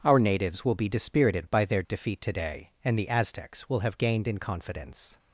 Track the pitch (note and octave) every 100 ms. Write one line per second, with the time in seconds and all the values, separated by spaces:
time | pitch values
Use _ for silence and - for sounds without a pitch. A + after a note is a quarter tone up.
0 | D3+ C3+ G#2+ G2 F#2 D#2+ C3 G#2+ G#2+ G#2+
1 | - D3+ B2+ F2+ E2 G#2+ G#2 G2+ F2 G2
2 | - G2 - F#2 D#2+ - F#2 _ C3+ A2+
3 | F#2+ A#2+ A2 - - - - B2 A2 -
4 | A#2 A2+ A2 G#2 - F2 - - - -
5 | - - _